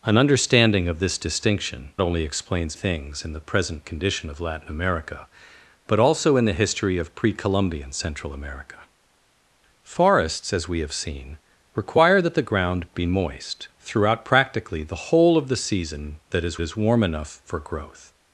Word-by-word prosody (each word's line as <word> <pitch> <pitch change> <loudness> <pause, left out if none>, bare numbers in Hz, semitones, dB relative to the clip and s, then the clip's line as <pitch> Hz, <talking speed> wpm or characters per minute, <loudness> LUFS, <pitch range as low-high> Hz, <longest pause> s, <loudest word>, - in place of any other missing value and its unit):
An 110 -1 +3
understanding 120 -7 +5
of 85 -2 -3
this 95 +1 -1
distinction 80 - -2
only 85 -3 0
explains 80 +1 -4
things 75 -4 -5
in 80 - -10
the 80 0 -14
present 80 -2 -2
condition 85 -1 -4
of 70 +4 -15
Latin 80 -3 -7
America 85 +1 -4 0.6
but - - +1
also 160 -3 +5
in 120 - +4
the 105 - +1
history 100 -3 0
of 85 0 -6
pre 110 - +1
Columbian 95 -9 -2
Central 75 -1 -6
America. 70 0 -13 1.0
Forests, 80 0 +2
as - - -2
we 85 -3 -3
have 75 -3 -6
seen, 70 -1 -7 0.4
require 175 +4 +5
that 170 -1 -1
the 160 -8 -1
ground 90 -4 -1
be 90 - -3
moist 85 -6 -4
throughout 110 +2 +1
practically 130 -10 +2
the 75 - -10
whole 165 0 +7
of 150 -4 +1
the 130 - 0
season 75 -8 -5
that 90 -2 -1
is 85 -1 -5
is 85 +5 -5
warm 110 +1 +3
enough 75 -4 -5
for - - -7
growth. - - -12
85 Hz, 165 wpm, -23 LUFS, 80-110 Hz, 1.0 s, whole